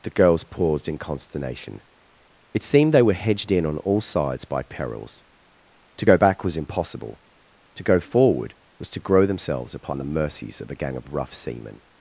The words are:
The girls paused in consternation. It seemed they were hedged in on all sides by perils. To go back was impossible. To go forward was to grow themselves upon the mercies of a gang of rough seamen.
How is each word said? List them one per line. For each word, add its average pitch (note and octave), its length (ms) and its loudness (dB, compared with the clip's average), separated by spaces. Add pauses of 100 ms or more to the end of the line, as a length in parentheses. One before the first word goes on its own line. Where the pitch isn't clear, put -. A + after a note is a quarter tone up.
The - 60 -6
girls F2 340 4
paused D#2 460 -2
in D2+ 80 -6
consternation. C2+ 840 -10 (720)
It A2+ 100 -2
seemed D3+ 300 4
they C#3 80 8
were A2 120 4
hedged G2+ 380 -2
in F2 140 2
on D2+ 140 -2
all G2+ 220 0
sides C#2+ 440 -2
by C2 180 -4
perils. A1 640 -10 (720)
To - 80 -4
go G#2 140 8
back F#2+ 300 4
was E2 120 -2
impossible. C#2+ 640 -8 (540)
To - 80 -14
go F#2 160 4
forward E2 560 2 (240)
was - 120 -12
to - 100 -6
grow F#2+ 260 4
themselves D2 480 -4
upon C#2 240 -8
the C#2 60 -6
mercies D2 560 -4
of A1 100 -12
a C#2 40 -8
gang C2+ 220 -6
of B1+ 160 -12
rough C#2 200 -6
seamen. A1 480 -10 (200)